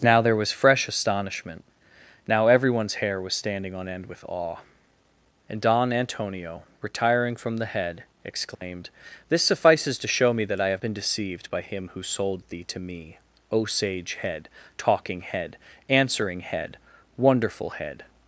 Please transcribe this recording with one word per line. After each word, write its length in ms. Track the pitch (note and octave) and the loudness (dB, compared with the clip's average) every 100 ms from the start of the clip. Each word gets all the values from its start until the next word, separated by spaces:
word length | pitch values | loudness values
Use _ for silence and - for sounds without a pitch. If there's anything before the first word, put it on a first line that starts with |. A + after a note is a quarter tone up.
Now 160 | A#2 A#2 | 8 6
there 160 | A2+ | 6
was 160 | A2 G#2 | 2 0
fresh 360 | - C3+ C3+ - | 4 6 6 0
astonishment; 760 | - A2+ G2+ F#2+ - E2+ D#2+ _ _ _ _ - _ - | -2 0 -2 -4 -8 -12 -16 _ _ _ _ -20 _ 0
now 200 | A2 A2+ | 4 6
everyone's 480 | B2+ B2+ A#2+ G#2+ | 6 6 0 -2
hair 260 | - G#2 F#2+ | -2 -2 -2
was 140 | F#2 | -4
standing 400 | - G#2+ G2 F#2+ | -4 -4 -6 -6
on 120 | F#2 F#2 | -8 -8
end 200 | F#2 F#2 | -10 -12
with 180 | F2 - | -14 -10
awe; 280 | F2+ E2+ E2 - _ _ _ _ _ _ _ _ | -6 -6 -8 -16 _ _ _ _ _ _ _ _
and 140 | A2 | 0
Don 320 | A2+ A#2 B2 | 2 4 2
Antonio 720 | A#2+ A#2+ - G#2 F#2+ E2+ E2+ - _ | 0 -2 -4 -6 -6 -10 -12 -16 _
retiring 540 | G#2+ - A#2 A#2+ A#2+ | -10 0 2 2 0
from 220 | A#2 A#2 A2+ | -4 -6 -4
the 100 | A2 | -4
head 380 | G#2 F2 E2+ - _ | -4 -4 -8 -18 _
exclaimed, 640 | - - - - F2+ F2+ - _ - - _ | -12 -10 -10 -10 -12 -12 -14 _ -20 -20 _
"This 140 | E3+ | 0
suffices 560 | - F#3+ E3 D#3+ - B2 | 2 6 6 6 2 -4
to 80 | A2+ | -2
show 260 | - B2 | 2 4
me 100 | A2+ | 2
that 140 | G#2 G2 | -2 0
I 100 | F#2+ | 0
have 120 | F#2+ | 0
been 140 | A2+ | -2
deceived 560 | G2+ - - G2 F2 - | -4 -4 -4 -6 -8 -8
by 120 | F2+ | -8
him 280 | - G2 F#2 F#2+ | -6 -10 -8 -10
who 80 | |
sold 440 | F#2 - G2 F#2+ - | -8 -4 -2 -4 -10
thee 120 | E2+ E2+ | -12 -10
to 120 | G2 | -10
me, 400 | F2+ F2 D#2+ F2 _ _ _ | -10 -12 -14 -20 _ _ _
O 140 | A2 A2 | -2 0
sage 480 | - G#2 F#2 F2 - | -2 -2 -4 -8 -8
head, 260 | G2 D#2+ - - - - | -6 -8 -12 -20 -20 -2
talking 440 | - G2+ - F2+ | 2 2 0 -10
head, 360 | - F#2+ E2 - - - - | -6 -6 -6 -12 -20 -20 2
answering 520 | C3+ C3 - G2+ F2+ | 2 4 0 -2 -4
head, 360 | - F2 D#2 - _ - _ - | -6 -6 -6 -12 _ -20 _ 2
wonderful 540 | C3+ B2+ A2 - E2+ | 4 4 0 -4 -10
head! 320 | - D2+ B1+ - _ | -8 -10 -10 -20 _